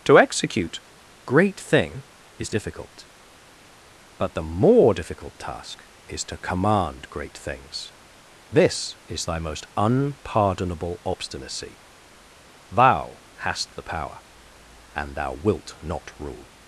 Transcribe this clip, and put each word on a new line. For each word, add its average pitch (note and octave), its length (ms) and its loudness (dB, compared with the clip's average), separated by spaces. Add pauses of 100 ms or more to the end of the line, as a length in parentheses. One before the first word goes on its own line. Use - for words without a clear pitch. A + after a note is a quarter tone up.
To C#3+ 120 10
execute E3 600 2 (460)
great F#3 340 4
thing B2+ 440 0 (340)
is A2 120 -8
difficult: - 580 -8 (1120)
but F#2+ 180 -2
the F2 80 -4
more A2+ 520 6
difficult - 440 -8
task - 460 -14 (220)
is - 180 -10
to - 120 -10
command F#2 720 -2
great - 280 -12
things. - 560 -12 (580)
This - 460 2 (100)
is E2+ 180 -8
thy E2 140 -4
most D#2+ 280 -8 (100)
unpardonable G2+ 1300 0
obstinacy: - 760 -8 (920)
thou F#2+ 480 4 (180)
hast - 380 -6
the - 80 -10
power, D2 360 -8 (760)
and D2 200 -6
thou C#2+ 180 -4
wilt D2+ 520 -2
not D#2 360 -8
rule." B1 320 -12 (180)